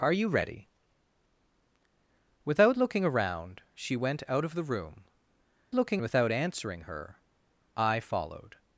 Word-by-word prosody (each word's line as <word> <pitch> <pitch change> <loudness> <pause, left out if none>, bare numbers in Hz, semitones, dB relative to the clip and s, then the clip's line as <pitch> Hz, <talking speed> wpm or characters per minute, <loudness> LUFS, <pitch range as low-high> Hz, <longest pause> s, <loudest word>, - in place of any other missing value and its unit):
Are - - +4
you 210 +6 +2
ready?" - - -1 1.8
Without 205 - +6
looking 235 -6 +1
around 95 - -1
she 130 - -4
went 130 +3 -2
out 130 +3 0
of 165 0 -5
the 175 - -2
room, 105 - -6 0.7
looking 245 -5 +1
without 115 0 +2
answering 115 - -3
her - - -12 0.6
I 110 0 +2
followed. - - -7
135 Hz, 125 wpm, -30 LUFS, 110-180 Hz, 1.8 s, Without